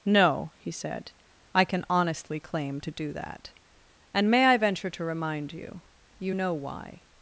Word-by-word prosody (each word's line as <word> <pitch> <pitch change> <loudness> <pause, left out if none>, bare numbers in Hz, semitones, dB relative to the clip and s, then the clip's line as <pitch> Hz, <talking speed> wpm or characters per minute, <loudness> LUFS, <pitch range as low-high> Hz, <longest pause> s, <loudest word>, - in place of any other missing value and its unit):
"No," 185 -6 +5
he 85 - -9
said; - - -8 0.4
"I 185 0 +7
can 185 -1 -3
honestly 165 -3 0
claim 145 -3 -5
to 160 - -7
do 150 -1 -7
that. - - -11 0.6
And 205 +2 +4
may 250 +2 +7
I 255 -1 +9
venture 200 -4 0
to 175 -1 -8
remind 160 -2 -4
you? 175 +2 -13 0.4
you 190 0 -3
know 185 -1 -1
why." 140 -3 -9
175 Hz, 165 wpm, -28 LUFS, 155-190 Hz, 0.6 s, I